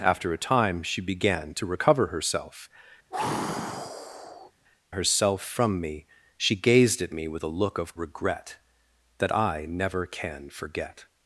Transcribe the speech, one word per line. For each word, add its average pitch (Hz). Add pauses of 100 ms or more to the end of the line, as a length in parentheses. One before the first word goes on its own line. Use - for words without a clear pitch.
After 92
a 80
time 104
she -
began 92
to -
recover 107
herself; - (2250)
herself 98
from 104
me, 76 (320)
she -
gazed 120
at 87
me 80
with 78
a 80
look 98
of 85
regret, - (600)
that 98
I 85
never 90
can 69
forget. - (200)